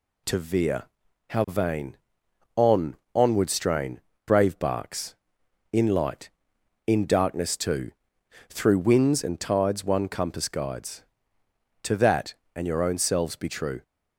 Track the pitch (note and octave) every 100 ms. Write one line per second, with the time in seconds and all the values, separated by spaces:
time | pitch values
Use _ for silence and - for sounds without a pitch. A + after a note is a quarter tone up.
0 | _ _ - F#2+ E2 F#2 D#2+ C2 - _
1 | _ _ _ A2+ G#2 F#2 F2 D#2 C#2 -
2 | _ _ _ _ _ - A#2 G#2 D#2 B1+
3 | _ A#2 A#2+ A2 F2+ - F#2+ D#2+ C2+ B1
4 | _ _ - G#2 G2 - D2 A#1+ - -
5 | - _ _ _ _ _ _ A2+ A2+ F#2
6 | C#2+ - - _ _ _ _ _ - G#2+
7 | F#2+ G2 F#2 E2+ E2+ - - C#2+ A#1+ _
8 | _ _ _ - _ - A2+ G2 F2+ B2
9 | C3+ D3 - E2+ - G2 G2 G2+ G2 F#2+
10 | G2 - F2 D#2+ - D#2+ C#2 B1 - -
11 | _ _ _ _ _ _ _ _ - G#2
12 | A#2 D#2 - - _ - F2 D#2+ F2+ F2+
13 | - F2+ E2 - E2+ - D2+ B1+ _ _
14 | _